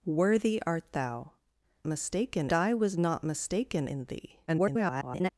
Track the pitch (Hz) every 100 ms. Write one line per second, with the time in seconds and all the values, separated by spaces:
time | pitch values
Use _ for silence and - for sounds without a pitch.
0 | - 156 190 220 220 214 - 165 - 147
1 | 127 120 135 _ _ _ _ _ 156 151
2 | - 180 254 180 - 165 190 233 208 175
3 | 170 160 160 151 - 185 262 165 135 139
4 | 131 - - - - 165 196 233 196 131
5 | 131 123 -